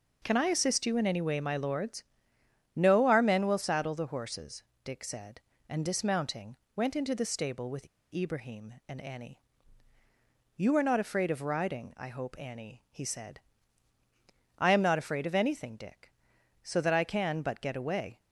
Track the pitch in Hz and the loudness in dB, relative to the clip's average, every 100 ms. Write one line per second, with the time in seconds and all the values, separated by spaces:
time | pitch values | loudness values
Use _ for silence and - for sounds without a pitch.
0 | _ _ - 220 339 349 277 214 233 233 | _ _ 0 2 2 2 2 0 0 2
1 | 208 175 160 147 147 143 139 139 220 - | 2 2 0 0 -2 -2 -2 -2 -4 -10
2 | _ _ _ _ _ _ _ - 185 196 | _ _ _ _ _ _ _ 4 8 8
3 | 262 220 233 190 202 202 - 156 156 156 | 8 6 6 4 4 0 2 0 0 -2
4 | 160 135 117 - 73 - _ _ - 127 | -4 -4 -6 -10 -10 -16 _ _ -12 -10
5 | - 117 101 110 _ _ - 156 160 185 | -8 -10 -12 -18 _ _ -6 -4 -2 -2
6 | 208 190 151 117 101 - _ - 254 302 | 0 0 -2 -8 -12 -16 _ -2 0 0
7 | 269 240 226 - 143 127 123 139 - _ | -2 -2 -2 -2 -4 -4 -6 -6 -10 _
8 | _ 170 180 151 120 107 110 123 - 135 | _ -4 -2 -4 -8 -12 -14 -18 -12 -10
9 | 139 127 120 - _ _ - - _ _ | -10 -10 -14 -18 _ _ -20 -20 _ _
10 | _ _ _ _ _ - 202 302 277 247 | _ _ _ _ _ 0 2 4 4 2
11 | 208 196 180 143 143 151 185 131 101 - | 0 0 0 0 -2 -2 -2 -4 -10 -12
12 | 131 127 127 - 139 117 110 120 _ - | -12 -8 -10 -10 -12 -12 -14 -18 _ -10
13 | 135 - 107 - _ _ _ _ _ _ | -8 -6 -10 -16 _ _ _ _ _ _
14 | _ _ _ _ _ _ 175 202 190 160 | _ _ _ _ _ _ 4 6 6 2
15 | - 143 160 185 240 294 127 113 - - | 0 -4 0 2 2 -2 -8 -12 -14 -16
16 | - _ _ _ _ _ - 180 160 165 | -20 _ _ _ _ _ -2 0 2 2
17 | 165 208 185 156 139 113 143 127 131 190 | 2 0 0 0 -2 -4 -6 -4 -2 -4
18 | 101 110 _ | -4 -14 _